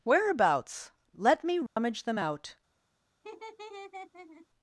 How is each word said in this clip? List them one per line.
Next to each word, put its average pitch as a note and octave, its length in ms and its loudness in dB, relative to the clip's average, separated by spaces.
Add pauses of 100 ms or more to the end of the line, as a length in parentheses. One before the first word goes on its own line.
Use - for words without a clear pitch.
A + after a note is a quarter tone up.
"Whereabouts? A#3+ 840 2 (260)
Let B3 280 4
me F4 160 0
rummage A#3 480 -2
them A3 160 -4
out. D#3 380 -6 (2000)